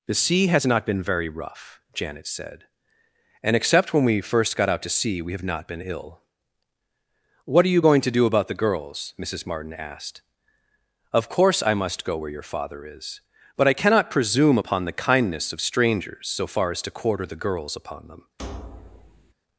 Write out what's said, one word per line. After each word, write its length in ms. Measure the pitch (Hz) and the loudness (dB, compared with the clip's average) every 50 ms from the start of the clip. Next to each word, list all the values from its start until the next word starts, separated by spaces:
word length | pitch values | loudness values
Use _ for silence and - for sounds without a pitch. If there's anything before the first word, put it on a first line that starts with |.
| _ | _
"The 80 | - 107 | -4 -2
sea 320 | - - - 170 185 196 | -2 0 2 2 2 4
has 180 | 180 170 147 - | 4 4 4 4
not 220 | 127 120 113 - | 4 2 2 2
been 160 | - 101 95 87 | 0 -2 -2 0
very 260 | 98 92 85 85 80 | 0 0 0 -2 -4
rough," 500 | 78 80 76 - - - - - - _ _ _ _ | -6 -8 -10 -10 -12 -14 -20 -20 -20 _ _ _ _
Janet 320 | - 90 78 73 71 - | -8 -8 -8 -8 -10 -10
said; 400 | - - - 82 80 78 - - _ _ _ _ _ _ _ _ _ _ _ _ _ _ _ - | -10 -10 -10 -10 -12 -14 -16 -20 _ _ _ _ _ _ _ _ _ _ _ _ _ _ _ 0
"and 120 | 107 113 | 2 2
except 380 | 113 - - - 170 190 - - | 2 4 6 4 4 4 4 2
when 100 | 151 131 | 4 4
we 160 | 120 110 101 | 4 2 2
first 360 | 92 - - 117 110 - - | 0 0 0 2 2 2 0
got 140 | - 101 95 | 0 2 2
out 120 | 90 85 | 2 -2
to 80 | - 87 | -2 -4
sea 320 | - - - 117 95 87 | -2 -2 -2 -2 -2 -4
we 100 | 82 87 | -4 -6
have 120 | 92 95 90 | -6 -6 -4
not 240 | 92 85 78 80 | -4 -4 -6 -6
been 140 | - 85 85 | -10 -10 -10
ill." 420 | 92 92 85 71 73 76 80 _ _ _ _ _ _ _ _ _ _ _ _ _ _ _ _ _ _ _ _ _ _ _ _ _ _ | -8 -8 -8 -8 -10 -14 -18 _ _ _ _ _ _ _ _ _ _ _ _ _ _ _ _ _ _ _ _ _ _ _ _ _ _
"What 220 | - 127 165 180 | 4 4 6 6
are 80 | 185 180 | 6 4
you 80 | 175 | 6
going 220 | 156 156 147 139 | 6 8 6 6
to 100 | 123 131 | 4 2
do 160 | 117 123 120 | 2 4 4
about 200 | 113 107 107 95 | 4 4 2 2
the 140 | - 101 87 | 0 -2 0
girls?" 540 | 110 107 95 80 73 71 69 - - - _ | 0 0 0 0 -4 -8 -12 -12 -14 -12 _
Missus 300 | - 92 - - 87 - | -10 -8 -8 -8 -8 -6
Martin 260 | 90 85 80 78 78 80 | -6 -6 -6 -6 -10 -10
asked. 480 | 80 78 73 71 - - - _ - _ _ _ _ _ _ _ _ _ _ _ _ _ _ _ _ _ _ - | -10 -12 -12 -12 -12 -14 -16 _ -16 _ _ _ _ _ _ _ _ _ _ _ _ _ _ _ _ _ _ 0
"Of 160 | 113 110 - | 0 0 0
course 340 | - - 185 190 175 - - | 2 4 4 4 4 2 0
I 100 | 110 107 | 0 0
must 320 | 101 95 95 - - - | 0 -2 -4 -6 -6 -6
go 100 | - 85 | -6 -4
where 140 | 80 78 76 | -4 -6 -8
your 140 | 73 73 - | -8 -10 -10
father 420 | - - 78 73 71 73 73 71 | -8 -6 -6 -6 -8 -10 -14 -14
is, 360 | 76 76 69 - - - - _ _ _ _ _ _ _ | -16 -16 -14 -14 -14 -16 -16 _ _ _ _ _ _ _
but 120 | - 135 | 2 2
I 60 | 139 135 | 2 2
cannot 380 | - - 202 226 214 - - | 4 2 4 4 4 2 2
presume 480 | - 147 120 104 101 127 151 151 135 | 0 0 0 2 4 4 6 6 6
upon 280 | 110 95 - 98 92 90 | 4 2 0 -2 -2 -2
the 160 | 85 82 - | -4 -6 -4
kindness 520 | - - 131 131 120 95 82 78 - - | 2 2 4 4 2 0 -2 -4 -6 -8
of 80 | - 80 | -6 -6
strangers 680 | - - - 123 120 117 110 98 82 - - - - | -6 -2 0 2 2 2 2 0 -4 -8 -14 -12 -10
so 180 | - - - 95 | -8 -6 -6 -6
far 280 | - - 107 95 87 | -4 -2 -2 0 0
as 100 | 87 - | -2 -6
to 80 | - - | -8 -10
quarter 360 | _ - - 117 104 95 92 | _ -4 -2 -2 -2 -2 -4
the 100 | 87 - | -8 -8
girls 400 | 80 - 104 95 85 76 73 - | -6 -4 -4 -4 -4 -6 -8 -12
upon 320 | - _ - 76 73 - 82 | -12 _ -14 -16 -16 -16 -20
them." 180 | - - _ _ _ _ - - - - 65 - - - - - - - - - _ _ _ _ _ _ _ _ _ | -20 -20 _ _ _ _ -12 -10 -10 -12 -14 -14 -16 -18 -20 -20 -20 -20 -20 -20 _ _ _ _ _ _ _ _ _